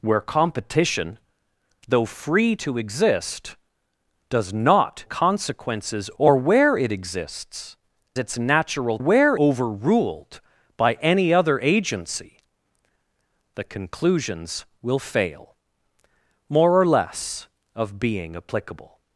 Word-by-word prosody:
Where 110 -1 +1
competition, 155 - -1 0.7
though 120 -2 +2
free 200 - 0
to 140 -9 -5
exist, 105 -3 -2 0.7
does 115 -6 -2
not 110 +2 +2
consequences, 120 - -3
or 145 -1 +7
where 235 - +5
it 120 -5 -1
exists, 95 -2 -9 0.4
its 120 -2 -4
natural 125 -3 0
where 235 - +4
overruled 140 - 0 0.4
by 115 0 +3
any 170 +4 +2
other 165 -7 +3
agency, 130 - -2 1.1
the - - -8
conclusions 100 - -4 0.2
will 130 +3 -1
fail - - -4 0.9
more 170 +5 +5
or 185 - +5
less 165 - -1 0.3
of 105 -3 -6
being 100 -9 -4
applicable. 85 - -10
130 Hz, 95 wpm, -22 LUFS, 110-165 Hz, 1.1 s, or